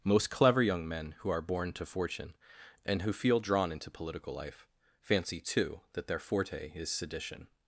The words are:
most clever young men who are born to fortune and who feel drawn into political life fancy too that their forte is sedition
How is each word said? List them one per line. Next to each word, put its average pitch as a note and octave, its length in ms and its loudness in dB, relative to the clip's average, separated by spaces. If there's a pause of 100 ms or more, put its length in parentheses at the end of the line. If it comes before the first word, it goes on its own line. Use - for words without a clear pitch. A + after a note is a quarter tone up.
most G2+ 280 6
clever B2+ 320 6
young F2+ 240 0
men D#2+ 320 -4
who G2 100 -2
are E2 120 2
born F2 320 -2
to F2 120 -6
fortune - 480 -4 (500)
and G2 200 0
who G#2 100 0
feel A#2+ 260 4
drawn G2 320 2
into D#2 200 -8
political D#2+ 420 -6
life C#2 340 -10 (340)
fancy F2+ 400 0
too D#2+ 400 -2 (120)
that - 140 -6
their E2 120 -2
forte D#2+ 540 -2
is E2 160 -6
sedition - 600 -8 (180)